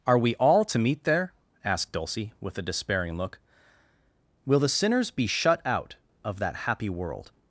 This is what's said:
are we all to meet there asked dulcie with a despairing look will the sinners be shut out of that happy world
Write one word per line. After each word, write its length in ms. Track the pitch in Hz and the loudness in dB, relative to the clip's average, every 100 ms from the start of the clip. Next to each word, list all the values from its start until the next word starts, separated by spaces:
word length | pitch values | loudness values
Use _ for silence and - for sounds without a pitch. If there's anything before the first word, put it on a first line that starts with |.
| - | 4
are 100 | 123 | 4
we 180 | 120 | 4
all 300 | 113 131 190 | 4 4 4
to 140 | 214 120 | 4 2
meet 240 | 117 151 | 2 0
there 300 | - 160 185 _ _ _ | 0 0 -2 _ _ _
asked 280 | 104 92 - | -4 -2 -2
dulcie 420 | - 82 - 107 - | -6 -4 -6 -8 -8
with 160 | 98 - | -8 -6
a 40 | |
despairing 560 | 87 - - 95 87 82 | -6 -6 -2 -2 -2 -4
look 220 | 92 - _ _ _ _ _ _ _ _ _ _ | -6 -8 _ _ _ _ _ _ _ _ _ _
will 140 | - 139 | 0 2
the 100 | 139 | 2
sinners 420 | - 208 247 240 | 2 2 2 0
be 160 | - 113 | -2 -2
shut 340 | - 170 170 | 2 2 2
out 300 | 131 104 - - _ _ | 0 -4 -4 -20 _ _
of 160 | 107 98 | -8 -4
that 160 | 95 | -4
happy 340 | - - 110 107 | -4 -4 -4 -4
world 420 | 87 87 52 - _ _ | -4 -6 -8 -12 _ _